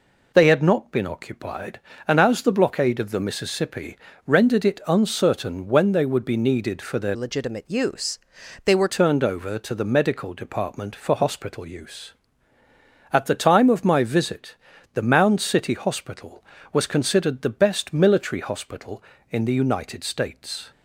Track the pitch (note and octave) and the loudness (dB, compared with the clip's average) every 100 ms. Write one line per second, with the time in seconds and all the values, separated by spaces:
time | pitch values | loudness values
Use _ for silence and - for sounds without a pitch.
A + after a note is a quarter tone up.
0 | _ _ _ F3+ D#3 D3+ D#3 A#3 - B2 | _ _ _ 4 6 6 4 2 0 -6
1 | F2+ E2+ - - - D#2+ G2 - _ - | -4 -8 -14 -14 -12 -12 -12 -16 _ -10
2 | - D#3 G3 A#3 B3+ G3+ F#3 - C3+ B2 | 0 4 4 4 0 2 0 2 0 0
3 | G#2 G#2+ G2+ - G#2 - E3 - D2 - | -4 -4 -4 -6 -10 -6 -8 -8 -14 -16
4 | - - - D#3 A#3+ A#3 G3+ - - F3+ | -20 -18 0 4 4 2 0 -2 0 0
5 | G#3+ - F3+ - G#2 F2+ F#2+ C3+ G3 F#3 | 0 2 0 0 -4 -8 2 2 4 2
6 | C#3 C3 A#2 A2+ A#2+ B2+ A2 F#2 - A#2+ | 2 0 0 0 2 0 -2 -8 -6 -6
7 | G2+ G#2+ B2 C#3 B2 A2 - A3 B3+ - | -4 -4 -6 -6 -6 -10 -6 -4 -4 -4
8 | - - _ - - - - F#3+ F#3+ - | -10 -10 _ -20 -20 -6 0 2 2 2
9 | E3+ C#3+ A#2+ F2+ F#2 G#2+ - A2 G#2 C3+ | 2 4 0 -2 -8 -8 -8 -4 0 2
10 | D3+ C3 F#2 F2+ - - F#2+ - G#2 - | 0 -4 -10 -12 -8 -6 -6 -6 -12 -8
11 | - D3 C#3+ - G2+ - F2 F2 D#2+ - | -2 0 0 -2 -12 -12 -14 -14 -16 -18
12 | - _ _ _ _ _ _ _ _ _ | -20 _ _ _ _ _ _ _ _ _
13 | _ C3+ - C#3+ D#3+ F#3 B3+ G#3+ F#3 D3+ | _ -2 0 2 4 6 4 4 2 2
14 | A#2 D#3 - - - _ _ - _ - | 2 0 -2 -10 -16 _ _ -20 _ -6
15 | A2 C#3+ G3+ G#3 - E3+ - A2+ F#3+ - | 2 4 4 2 0 -2 0 -4 -4 -6
16 | - G2+ E2+ - _ - - D3+ - D3+ | -12 -16 -18 -20 _ -20 -4 -2 0 -2
17 | C3 G3 E3 C3 B2+ - G3+ F#3+ - D3+ | 2 0 0 -4 -6 2 2 2 -4 2
18 | F#3+ G3 - F#2 - G2+ - F#2 - G#2 | 4 4 0 -8 -6 -10 -10 -16 -14 -16
19 | _ _ _ A#2 A2+ B2+ C3 G2+ D#2 - | _ _ _ -2 0 0 0 0 -4 -12
20 | - - G#2+ - - - - _ | -10 -6 -6 -8 -14 -14 -14 _